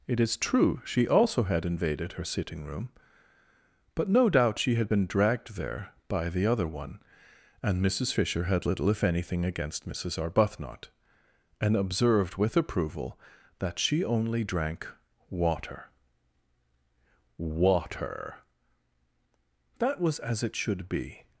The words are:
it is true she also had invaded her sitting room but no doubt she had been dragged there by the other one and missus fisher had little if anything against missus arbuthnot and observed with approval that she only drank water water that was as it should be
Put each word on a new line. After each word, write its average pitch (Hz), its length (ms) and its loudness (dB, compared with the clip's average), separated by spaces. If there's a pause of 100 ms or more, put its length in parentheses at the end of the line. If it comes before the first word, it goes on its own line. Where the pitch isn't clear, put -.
it 117 120 0
is 113 180 2
true 175 460 2
she - 240 0
also 175 360 4
had 90 220 0
invaded 85 480 -2
her 87 120 -6
sitting 80 400 -6
room 78 260 -8 (1040)
but 170 140 -2
no 226 200 6
doubt 123 300 4
she 120 160 2
had 117 140 0
been 101 200 2
dragged 104 480 2
there 71 380 -8 (140)
by 85 220 0
the 90 180 0
other 110 200 2
one 71 340 -10 (600)
and 92 200 2
missus 98 320 0
fisher 87 320 0
had 90 220 0
little 87 260 2
if 107 120 0
anything 87 420 0
against 82 420 -6
missus - 320 -6
arbuthnot 82 720 -2 (720)
and 107 160 2
observed 98 600 2
with 107 200 2
approval 78 600 -2 (400)
that 90 200 -4
she 160 260 0
only 113 400 0
drank 82 420 -2 (440)
water 85 560 -2 (1500)
water 85 1000 0 (1400)
that 254 240 0
was 165 180 2
as 117 240 -4
it 113 140 -4
should 90 320 -4
be 64 380 -6 (140)